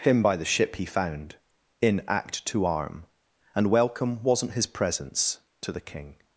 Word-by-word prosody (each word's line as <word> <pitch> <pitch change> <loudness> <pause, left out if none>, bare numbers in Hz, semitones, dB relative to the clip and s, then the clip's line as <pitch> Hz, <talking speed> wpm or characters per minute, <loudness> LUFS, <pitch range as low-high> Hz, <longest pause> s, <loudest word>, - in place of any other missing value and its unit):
Him 125 -5 +5
by 100 -3 +4
the 80 - -7
ship 90 - +2
he 95 - -4
found, 85 -5 -4 0.5
in 105 -6 +3
act - - -2
to 95 - 0
arm; 75 -5 -3 0.5
And 100 0 +3
welcome 120 +1 +2
wasn't 125 -1 +2
his 115 -3 +1
presence 70 -2 0 0.2
to - - -5
the - - -8
King. 70 0 -14
100 Hz, 170 wpm, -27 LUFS, 80-120 Hz, 0.5 s, Him